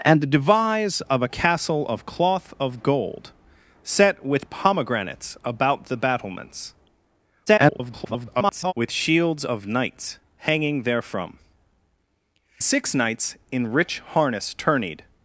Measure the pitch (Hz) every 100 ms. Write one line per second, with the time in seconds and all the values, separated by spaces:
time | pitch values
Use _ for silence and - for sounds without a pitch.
0 | 151 156 139 147 139 214 220 220 208 -
1 | - 135 123 - 175 170 - 151 143 117
2 | - - 175 185 - - 135 123 139 143
3 | 95 - - _ _ _ _ _ - -
4 | 202 - 135 139 - - 190 190 123 117
5 | 92 - - - 123 117 135 143 - 123
6 | 131 123 101 90 - - - _ _ _
7 | _ _ _ _ - 214 147 - 123 117
8 | - 117 120 123 202 - 180 147 117 -
9 | - 165 170 151 - 113 101 120 123 -
10 | - - _ _ - 156 143 147 120 120
11 | - 101 90 - _ _ _ _ _ _
12 | _ _ _ _ _ _ - 269 - 139
13 | 117 113 - - _ 127 117 131 175 -
14 | - 165 143 107 - - - 143 95 76
15 | - _